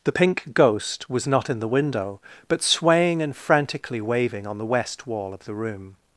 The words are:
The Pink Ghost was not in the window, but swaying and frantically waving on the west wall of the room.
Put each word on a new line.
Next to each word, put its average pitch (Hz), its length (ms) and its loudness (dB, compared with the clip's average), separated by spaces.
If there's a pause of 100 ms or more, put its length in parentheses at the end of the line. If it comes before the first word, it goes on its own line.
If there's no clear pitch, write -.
The 143 80 0
Pink 180 460 0
Ghost - 560 2
was 123 160 -2
not 135 240 0
in 120 80 -2
the 110 80 -4
window, 113 540 -2 (280)
but 160 140 0
swaying 170 580 4
and 147 160 -4
frantically 143 640 0
waving 110 460 -2
on 104 120 -8
the 110 60 -6
west 120 440 -2
wall 98 260 -6
of 95 100 -18
the 107 100 -10
room. 104 400 -8 (220)